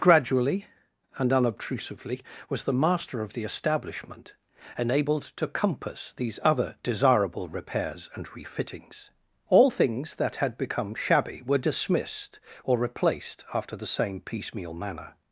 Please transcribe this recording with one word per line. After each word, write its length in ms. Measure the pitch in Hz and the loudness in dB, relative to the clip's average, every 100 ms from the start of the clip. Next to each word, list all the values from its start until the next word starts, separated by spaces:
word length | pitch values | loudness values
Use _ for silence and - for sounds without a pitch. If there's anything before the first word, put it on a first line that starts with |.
Gradually, 640 | 180 160 127 127 123 196 - _ _ _ _ - | 10 8 6 2 2 -2 -6 _ _ _ _ 0
and 120 | 127 | 4
unobtrusively, 920 | 131 123 104 - 123 - 101 - 123 - - - | 4 4 0 -6 -6 -6 -10 -8 -8 -8 -20 -6
was 160 | 135 | -4
the 80 | - | 0
master 480 | 127 160 180 - 120 | 2 2 2 -2 -6
of 140 | 107 | -4
the 100 | - | -4
establishment 920 | 107 - 151 156 87 - - - - _ _ _ - - | -4 -2 0 0 -4 -10 -12 -16 -18 _ _ _ -14 -2
enabled 460 | 117 139 143 151 - - | 2 2 2 -2 -4 -6
to 100 | 147 | -4
compass 680 | - 208 143 - 76 - - | 0 0 0 -6 -8 -12 -4
these 240 | 120 - | -4 2
other 360 | 160 135 87 - | 2 2 -2 -2
desirable 680 | - 104 131 117 95 101 87 | -4 4 6 6 2 -2 -6
repairs 600 | 90 - 113 82 82 - - | -6 -4 -2 -2 -6 -12 -10
and 180 | 85 | -10
refittings. 760 | - 80 - 147 80 - - - _ _ _ _ | -12 -10 -6 -6 -8 -14 -18 -20 _ _ _ _
All 200 | 190 269 | 6 6
things 460 | - 139 113 156 | 4 2 2 -6
that 220 | - 131 - | -4 -4 0
had 200 | 135 113 | -2 -2
become 380 | 135 - 101 | -4 -4 -4
shabby 480 | 110 - 160 120 - | -6 2 2 2 -10
were 140 | 123 139 | -2 0
dismissed 800 | 147 - - 165 - - - - - - | 0 -2 0 0 0 -10 -12 -18 -20 -10
or 160 | - 120 | 0 2
replaced 680 | 120 - 175 82 - - - | 2 2 0 2 -8 -12 -4
after 240 | 117 - 101 | -4 -4 -8
the 120 | 107 | -4
same 320 | - 107 95 | 0 0 -2
piecemeal 520 | - 110 - 107 85 | -6 -6 -6 -8 -6
manner. 440 | 82 101 78 - - _ | -6 -6 -6 -12 -18 _